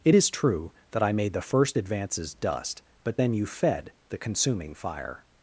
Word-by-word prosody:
It 160 - +9
is 200 -4 +9
true 95 - 0 0.2
that 110 - +1
I 105 0 +3
made 105 -1 0
the - - -2
first 135 +1 +3
advances; 95 -6 -2
dust 80 - -3 0.2
but 115 +1 -3
then 125 -3 +3
you 105 -1 0
fed - - -1 0.2
the - - -7
consuming 105 - 0
fire. - - -8
105 Hz, 190 wpm, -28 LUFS, 95-130 Hz, 0.2 s, It